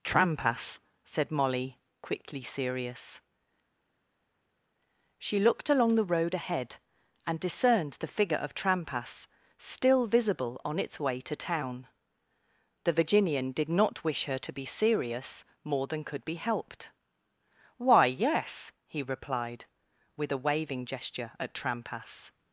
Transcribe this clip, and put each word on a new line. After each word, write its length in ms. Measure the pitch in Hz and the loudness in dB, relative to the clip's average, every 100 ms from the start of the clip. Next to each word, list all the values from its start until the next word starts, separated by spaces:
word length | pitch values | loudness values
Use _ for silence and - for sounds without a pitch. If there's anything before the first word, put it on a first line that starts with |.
"Trampas?" 760 | - - 180 156 120 120 - - _ _ | 2 4 4 2 0 0 -4 -4 _ _
said 240 | - - 143 | -6 -2 0
Molly, 500 | 151 135 127 131 - _ _ | 2 2 0 -4 -10 _ _
quickly 400 | - - - 143 | -6 -6 -6 -10
serious. 800 | 120 - 127 127 123 123 - - _ _ _ _ _ _ _ _ _ _ _ _ _ _ _ _ _ _ _ _ | -8 -4 -4 -2 -6 -8 -10 -12 _ _ _ _ _ _ _ _ _ _ _ _ _ _ _ _ _ _ _ _
She 180 | - 208 | -2 4
looked 320 | 208 - - | 4 4 2
along 240 | 277 233 | 4 6
the 100 | 226 | 4
road 300 | 190 165 170 | 4 2 0
ahead, 440 | 165 - 156 123 - _ _ _ _ | -2 -2 -4 -4 -10 _ _ _ _
and 140 | - 165 | -4 -2
discerned 560 | 180 - 247 226 151 | -2 2 4 4 2
the 200 | - 165 | -4 -6
figure 240 | - 196 160 | 0 0 0
of 140 | 143 | -2
Trampas 720 | - 190 185 160 123 120 - - _ _ _ | -2 0 0 -2 -6 -6 -10 -12 _ _ _
still 520 | - - 254 262 233 | -8 2 4 4 4
visible 520 | 233 214 160 123 127 | 2 2 0 -2 -4
on 160 | - 156 | -4 -2
its 180 | - - | -4 -2
way 220 | 139 127 | -2 -2
to 160 | - 151 | -6 -6
town. 500 | - 165 131 123 127 _ _ _ _ _ _ _ _ _ | -2 -2 -2 -8 -14 _ _ _ _ _ _ _ _ _
The 100 | - | 2
Virginian 600 | 156 160 208 190 143 131 | 2 4 4 4 0 -2
did 160 | 131 151 | -2 0
not 360 | 170 214 - | 4 2 2
wish 200 | 165 143 | -2 -2
her 160 | - 131 | -2 -4
to 120 | - | -4
be 140 | 139 135 | -6 -6
serious 760 | - 220 214 123 120 - - - _ | 0 2 2 0 -4 -4 -6 -10 _
more 240 | 151 139 135 | -4 -2 -2
than 180 | 156 | -4
could 200 | 147 143 | -6 -8
be 120 | - 165 | -6 -6
helped. 540 | 233 202 - - - _ _ _ _ _ _ _ _ _ | -2 -2 -4 -16 -16 _ _ _ _ _ _ _ _ _
"Why, 280 | 247 214 127 | 6 8 6
yes," 680 | 127 247 320 - - - _ _ | 4 0 0 -2 -6 -8 _ _
he 180 | 156 | -6
replied, 640 | 131 135 - 127 117 120 - _ _ _ _ - | -4 -6 -4 -4 -4 -10 -16 _ _ _ _ -6
with 160 | 147 | -2
a 60 | 139 | 0
waving 460 | 139 151 156 131 | 0 0 -2 -6
gesture 500 | 123 127 - - 117 - | -6 -6 -6 -8 -10 -8
at 160 | 120 | -8
Trampas. 800 | - 135 120 117 117 - - - _ _ | -4 -2 -4 -6 -10 -8 -10 -10 _ _